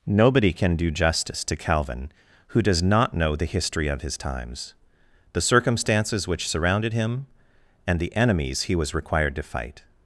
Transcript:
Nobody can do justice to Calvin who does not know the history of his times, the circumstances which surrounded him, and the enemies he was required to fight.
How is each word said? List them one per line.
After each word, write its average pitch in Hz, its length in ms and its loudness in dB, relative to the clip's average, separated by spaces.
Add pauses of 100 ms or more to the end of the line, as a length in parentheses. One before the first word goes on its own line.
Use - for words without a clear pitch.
Nobody 107 480 6
can 87 220 2
do 82 160 0
justice 80 540 0
to - 100 -4
Calvin 69 560 -2 (360)
who 120 140 2
does 95 220 2
not 107 300 2
know 80 220 0
the 78 100 -2
history 80 420 -2
of 71 140 -4
his 71 160 -8
times, 64 560 -10 (600)
the - 80 -2
circumstances 113 840 2
which 85 220 -4
surrounded 95 420 0
him, 117 360 -4 (600)
and 87 120 0
the 87 160 -4
enemies 90 480 2
he - 120 0
was 80 180 -2
required 76 420 -2
to - 80 -6
fight. 58 400 -10 (220)